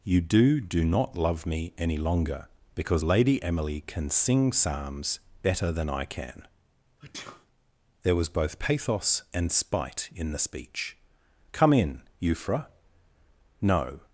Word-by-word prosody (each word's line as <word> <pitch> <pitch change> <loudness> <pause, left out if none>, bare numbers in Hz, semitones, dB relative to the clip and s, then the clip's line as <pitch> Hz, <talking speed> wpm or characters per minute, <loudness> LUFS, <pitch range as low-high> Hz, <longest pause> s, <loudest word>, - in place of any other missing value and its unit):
you 90 -2 +3
do 115 - +5
do 90 -8 -1
not 80 +2 +1
love 80 -1 -1
me 80 +1 -4
any 85 -2 -2
longer, 80 +1 -2 0.3
because 80 -2 -1
Lady 120 +12 +4
Emily 75 -4 -3
can 75 -5 -6
sing 130 0 +4
psalms 70 -6 0 0.2
better 95 -2 0
than 80 -2 -3
I 70 0 -3
can!" - - -11 1.5
There 90 - +3
was 85 -2 0
both 80 -2 -3
pathos 135 - +1
and 85 -1 -1
spite - - 0
in 80 -2 -6
the 75 - -6
speech. - - -4 0.5
"Come 155 -2 +6
in, 85 - +2 0.2
Euphra." 85 -2 -1 1.0
"No. - - +1
85 Hz, 130 wpm, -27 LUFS, 80-95 Hz, 1.5 s, Come